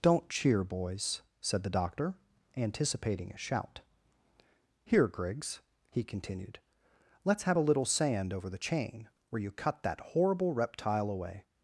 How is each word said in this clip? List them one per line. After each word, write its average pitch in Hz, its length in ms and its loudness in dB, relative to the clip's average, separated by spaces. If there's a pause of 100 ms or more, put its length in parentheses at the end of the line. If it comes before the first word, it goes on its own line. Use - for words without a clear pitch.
"Don't 170 280 4
cheer, 110 340 2
boys," 92 580 -4 (200)
said 95 220 -2
the 101 60 -2
doctor, 92 460 -2 (420)
anticipating 110 760 -2
a - 60 -16
shout. - 440 -6 (1000)
"Here, 175 240 6
Griggs," 95 540 -6 (300)
he 120 120 -2
continued, 98 560 -8 (640)
"let's 202 200 2
have 180 140 4
a 170 40 4
little 147 260 4
sand 104 460 0
over 95 160 -4
the 95 100 -6
chain 110 520 -4 (200)
where 113 120 -2
you 98 100 -4
cut - 320 -4
that 82 160 -2
horrible 180 540 0
reptile 107 560 0
away." 92 340 -6 (200)